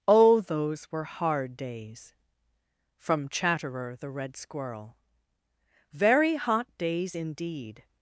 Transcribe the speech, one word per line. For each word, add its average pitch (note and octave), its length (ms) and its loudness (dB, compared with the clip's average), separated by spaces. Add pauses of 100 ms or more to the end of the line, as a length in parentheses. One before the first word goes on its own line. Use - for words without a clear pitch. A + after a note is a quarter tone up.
Oh, A3+ 340 8
those D3+ 500 -6
were D#3+ 120 -6
hard C#3+ 540 -4
days A#2 580 -12 (840)
from D3 300 -2
Chatterer B2+ 680 -4
the C#3 140 -12
Red C3+ 260 -8
Squirrel, A#2 640 -12 (920)
very C4 440 4
hot A#3+ 320 0 (100)
days E3+ 380 -4
indeed. D#3 720 -8 (180)